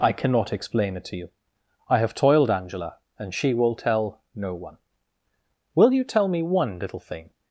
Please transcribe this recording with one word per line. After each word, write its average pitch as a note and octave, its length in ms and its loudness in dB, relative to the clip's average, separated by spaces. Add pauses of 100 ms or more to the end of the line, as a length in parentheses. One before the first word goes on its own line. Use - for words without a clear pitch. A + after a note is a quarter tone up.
I A2+ 120 2
cannot B2 380 0
explain G2+ 460 -2
it F2 80 -12
to - 100 -10
you. F2 140 -10 (580)
I B2 120 2
have A2+ 160 -2
toiled C#3+ 340 4
Angela, F#2 480 -6 (220)
and G2 140 -8
she C3+ 200 -2
will A#2 220 0
tell A2 460 -2 (120)
no G2 220 -6
one."" F2 220 -14 (1000)
Will C4 180 8
you C4 100 2
tell G#3+ 240 0
me F3 140 -2
one E3 380 -2
little F#2+ 200 -8
thing? E2 320 -12 (200)